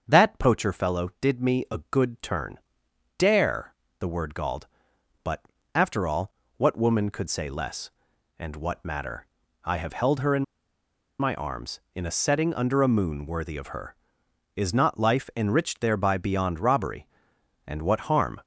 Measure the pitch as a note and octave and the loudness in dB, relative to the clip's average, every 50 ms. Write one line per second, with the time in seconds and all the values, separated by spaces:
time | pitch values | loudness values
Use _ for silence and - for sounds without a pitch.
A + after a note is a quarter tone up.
0 | _ - B2+ E3+ G#3+ G#3 - _ - C3 A2 - - G2+ F2+ - F#2 F#2 F2+ F2 | _ 8 8 8 8 8 2 _ 4 4 4 4 0 -4 -2 0 -2 -2 0 -2
1 | F2+ F#2+ _ _ - C#3 C3+ B2 B2 B2+ B2+ B2+ - _ - - - _ - C3+ | -2 -4 _ _ 0 0 0 2 0 0 0 0 -2 _ -8 -12 -10 _ 2 2
2 | B2+ B2 A#2 _ - - G2 D#2+ B1 G1+ - - _ _ _ _ _ _ _ _ | 2 2 -2 _ -6 -4 -4 -4 -4 -6 -10 -16 _ _ _ _ _ _ _ _
3 | _ _ _ - F3+ G3+ G#3+ G#3 D#3 E2+ A1+ A1 - - _ _ _ _ _ _ | _ _ _ 2 2 4 4 4 4 2 0 -4 -8 -12 _ _ _ _ _ _
4 | - F2 E2 E2+ E2 D2+ D2+ - D#2 C2+ B1+ C#2+ - _ _ _ _ _ _ _ | -6 -4 -2 -2 -4 -4 -6 -6 -4 -4 -4 -6 -10 _ _ _ _ _ _ _
5 | _ _ _ _ _ E2 D2+ - _ _ _ _ _ _ _ D#3 F#3 - - A2 | _ _ _ _ _ -6 -6 -6 _ _ _ _ _ _ _ 2 2 2 0 -2
6 | F#2 D#2+ D2 E2 F#2+ - _ _ _ _ _ _ B2+ C#3+ - - A2+ A#2 A2+ G#2+ | -2 0 0 -2 -2 -6 _ _ _ _ _ _ 0 0 2 2 2 2 2 2
7 | G#2 G2+ - - G2 D#2+ - - D#2 C#2+ C2+ D#2 D2 B1 - - - - _ _ | 0 -2 -4 -6 -6 -6 -6 -6 -6 -6 -6 -6 -6 -6 -8 -12 -14 -16 _ _
8 | _ _ _ _ _ _ _ _ E2 D#2 D2+ D2+ D2+ E2+ - _ - D#2+ D2+ C#2+ | _ _ _ _ _ _ _ _ -10 -10 -10 -6 -6 -6 -6 _ -8 -8 -8 -6
9 | C2+ A#1+ A1+ - - _ _ _ _ _ _ _ _ E2+ F2+ E2 F2 D#2+ - - | -8 -8 -12 -12 -16 _ _ _ _ _ _ _ _ -4 -4 -4 -4 -8 -4 -2
10 | A#2+ C3 D3+ C3+ C3 C#3+ C#3 C#3 C3+ _ _ _ _ _ _ _ _ _ _ _ | 0 0 0 0 0 0 0 0 -2 _ _ _ _ _ _ _ _ _ _ _
11 | _ _ _ - C#3 C3+ F2 - D2 C#2+ B1+ A#1 A#1 - - - _ _ _ F#2 | _ _ _ -4 -4 -4 -4 -4 -6 -6 -6 -8 -10 -12 -14 -16 _ _ _ -6
12 | F2 E2+ - - - - C#3+ D3 D#3+ E3+ - - B2 B2 C3+ C#3 C#3 C3 A#2 G#2+ | -6 -4 -4 -4 0 0 0 2 0 -2 0 0 -2 0 2 4 4 4 4 4
13 | F#2+ E2 D2+ C#2+ D2 C#2+ E2+ E2 D#2+ E2 D2+ C#2+ C2+ - - B1 G1+ - - _ | 2 0 -2 -4 -6 -4 -4 -4 -4 -4 -8 -8 -8 -8 -10 -10 -12 -12 -16 _
14 | _ _ _ _ _ _ _ _ _ _ _ G2 G2+ F2+ E2+ B2 D3 D#3+ - - | _ _ _ _ _ _ _ _ _ _ _ -2 -2 0 2 2 2 2 0 2
15 | A2 A2 A#2+ C3+ - - _ A#2 G#2+ G2+ G#2+ D#3 E3+ - - - A#2+ A2+ A2 G2+ | 2 2 2 2 -2 -6 _ -2 0 2 2 2 0 0 -6 -2 0 0 0 2
16 | F#2+ G2 F#2+ F#2 F2+ G2 F#2+ F#2+ F#2+ F#2 E2+ D#2+ F#2 A#2+ C3+ C3 G2 C2 G1+ - | 2 0 0 0 -2 -2 -2 0 0 -2 -2 0 2 2 2 2 0 -4 -6 -10
17 | - _ _ _ _ _ _ _ _ _ _ _ _ - D2 D#2 D#2 F2 G#2+ - | -14 _ _ _ _ _ _ _ _ _ _ _ _ -8 -8 -4 0 0 0 0
18 | - - D3+ D3 F#2 A#1+ G#1+ - - | 0 -2 0 0 0 -2 -6 -12 -14